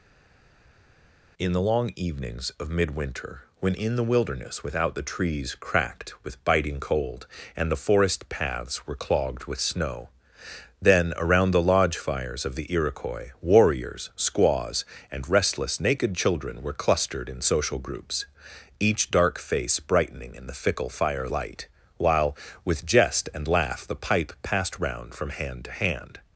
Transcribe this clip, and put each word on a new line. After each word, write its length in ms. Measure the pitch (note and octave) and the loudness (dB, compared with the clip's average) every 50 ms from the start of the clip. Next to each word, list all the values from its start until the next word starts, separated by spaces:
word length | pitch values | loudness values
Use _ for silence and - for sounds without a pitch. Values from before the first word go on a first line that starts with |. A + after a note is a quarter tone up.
| _ _ _ _ _ _ _ _ _ _ _ _ _ - _ _ _ _ _ _ _ _ _ _ _ _ _ _ | _ _ _ _ _ _ _ _ _ _ _ _ _ -20 _ _ _ _ _ _ _ _ _ _ _ _ _ _
In 140 | F2+ F#2 | -2 0
the 100 | F2 F2+ | 2 2
long 300 | F#2+ G#2+ A2+ A#2+ A#2+ A2 - | 2 4 2 2 0 -2 -4
evenings 540 | - F#2 E2+ D2+ C2+ C2 A#1 A1+ A#1+ B1 - | -4 -4 -4 -4 -4 -6 -8 -8 -8 -10 -10
of 180 | - _ D2 D2+ | -8 _ -6 -4
midwinter, 720 | E2 E2+ E2+ D2+ C#2+ D#2 D2 C2+ C2 - - - - - - _ _ _ | 0 0 0 0 0 -4 -4 -4 -6 -10 -12 -12 -14 -16 -20 _ _ _
when 140 | - F#2+ F#2 | 0 0 0
in 220 | - G#2+ A2 A#2+ | 0 -2 -2 0
the 140 | A#2+ A#2 A2+ | 0 0 2
wilderness 540 | B2 A#2+ A2+ D#2+ C2+ B1 G1+ - - - - | 2 2 2 0 -4 -8 -8 -10 -12 -8 -8
without 300 | D2 D#2+ D#2+ E2 D2+ - | -4 -2 0 0 0 -2
the 80 | D2+ | -4
trees 520 | D2 - - - F#2 E2+ D#2 D2 C2 C2 - | -8 -8 -4 -2 0 0 0 -2 -4 -6 -10
cracked 600 | - - - - F2 B1+ A#1 - _ - - - - _ | -10 -10 0 0 0 0 0 -6 _ -14 -16 -16 -12 _
with 180 | - - - _ | -14 -14 -4 _
biting 340 | E2 E2 D#2+ D2 D2 C#2+ C#2 | 2 2 2 2 -2 -4 -6
cold, 460 | - - - D2+ C#2 B1+ A#1+ B1+ - _ - - - - - | -2 0 0 0 0 -2 -6 -12 -14 _ -18 -18 -18 -14 -4
and 160 | - E2 E2 | -4 0 0
the 120 | D#2 C#2+ | 0 -2
forest 480 | - - G#2 G2+ G2+ F#2 - - - _ | 2 4 4 6 6 4 0 -4 -8 _
paths 580 | - - D#2 C#2 B1 A#1+ A1+ - - - - - | -6 -4 -4 -4 -4 -6 -6 -8 -10 -10 -8 -10
were 80 | C#2+ | -8
clogged 480 | - - - F2 C#2 C#2 C2 B1+ C2 - | -8 0 0 0 2 2 -2 -6 -8 -8
with 160 | - C2+ - | -8 -6 -4
snow, 480 | - - - F2+ D#2+ C2+ A#1+ A#1+ A#1 - _ _ _ _ _ - - - - - - - _ _ | -4 -4 -2 -2 -2 -2 -4 -8 -12 -16 _ _ _ _ _ -20 -18 -18 -18 -18 -20 -20 _ _
then, 320 | - G2 F#2+ F2 E2+ E2+ - - | 6 8 8 8 6 2 -2 0
around 340 | E2+ E2+ F2+ F#2 F#2+ F#2+ | 4 4 6 6 6 6
the 100 | F2+ F2 | 6 6
lodge 360 | E2+ F2 F#2 F#2+ F#2+ F2 D2+ - | 6 6 6 6 6 4 2 -4
fires 480 | - D2 C#2+ C2 B1+ B1 A#1+ C2 - | -4 -4 -4 -4 -4 -6 -8 -6 -6
of 100 | C#2 C2 | -6 -4
the 160 | D2+ D2 - | -6 -6 -2
Iroquois, 600 | F2 E2+ D#2 C#2 C2+ - - B1+ A#1+ A1+ A1+ A#1+ - _ | 0 0 0 0 -2 -4 -8 -8 -6 -8 -10 -12 -14 _
warriors, 680 | - E2 G2 A2+ G#2+ F2 D2 C2 A#1+ - - - - - _ | 2 8 8 10 10 8 4 2 -4 -8 -10 -12 -14 -14 _
squaws, 680 | - - - - G#2 F#2+ E2 C#2+ B1+ A#1 A1+ A1+ - - - - - - _ | -4 -4 -2 4 4 4 4 4 2 -2 -4 -6 -6 -6 -6 -16 -20 -14 _
and 160 | - C2+ C2+ D2+ | -8 -8 -2 2
restless 500 | F2+ G2+ - - - - C#2 C#2 - - | 2 4 4 2 -2 -2 -4 -4 -4 -2
naked 360 | D3+ A#2 C3+ C3 C3 A2 F#2 | 0 0 2 2 0 -2 -2
children 480 | - - G#2 F2+ D2+ C#2 B1 A1+ A#1 | 0 0 0 0 0 -4 -8 -10 -8
were 100 | B1+ D2 | -8 -8
clustered 560 | D2 - - - F#2+ - - - - C2+ A#1 - | -8 -2 2 2 2 2 2 -4 -4 -8 -8 -8
in 140 | B1+ B1+ | -8 -4
social 380 | C2 - F2 D#2 D2 - C#2+ C#2 | 0 2 2 2 2 0 -4 -6
groups, 440 | C2 C2+ C2 G#1+ - - - - - - _ _ - - - - - _ _ _ | -6 -8 -10 -10 -8 -8 -8 -8 -8 -10 _ _ -20 -20 -20 -20 -20 _ _ _
each 320 | G2+ G#2+ G#2+ - - - | 0 0 2 0 -2 2
dark 300 | - F2+ F2 E2 - - | 4 4 4 4 2 -4
face 400 | - - D#2+ C#2+ B1 B1 - - | -4 -2 -2 -2 0 -2 -4 -4
brightening 560 | - - F#2 F2 D#2+ - - B1+ A#1+ B1 - | 0 2 4 4 4 2 -4 -12 -12 -12 -14
in 100 | A#1 B1 | -14 -14
the 80 | C2 C2+ | -12 -12
fickle 360 | - - G2+ E2 - B1+ B1+ | -2 -2 -2 0 0 -6 -6
fire 380 | - - D#2+ D2+ C#2+ C2+ C2 | -2 -2 -2 0 0 -2 -4
light, 420 | B1+ C#2+ C#2 A#1+ G1+ - - - _ _ _ _ _ _ | -2 -4 -4 -4 -6 -10 -14 -16 _ _ _ _ _ _
while, 400 | _ E2+ E2+ D#2+ D#2 D2+ D2 D2 - - - - - _ | _ 2 4 4 4 2 2 -2 -6 -16 -18 -20 -6 _
with 180 | F2+ E2 - - | -2 -2 0 0
jest 460 | E2 - A#2+ F#2+ - - - - - - | 4 6 6 6 6 0 -6 -6 -6 -8
and 140 | D#2 D2+ D#2+ | -6 0 2
laugh, 400 | E2+ F2 D#2 B1 B1 - - - | 2 2 2 0 -4 -10 -8 -8
the 80 | E2 | -8
pipe 380 | - - - G#2+ F2+ D2+ - - _ | -8 -2 0 0 0 0 -2 -8 _
passed 360 | - - G#2+ G2 F#2 - - - | -6 -2 -2 -2 -2 -4 -4 -4
round 360 | F2+ C2+ A#1+ A1+ A#1 A#1 - | -4 -4 -4 -8 -12 -14 -10
from 160 | - D2 D2 | -8 -8 -8
hand 340 | - - D2 C2+ B1+ B1 A#1+ | -6 -6 -8 -8 -8 -10 -12
to 80 | - | -12
hand. 480 | - - G#2+ F#2 D2 - - - - - _ _ _ | -6 -4 -2 -2 -2 -4 -8 -16 -20 -20 _ _ _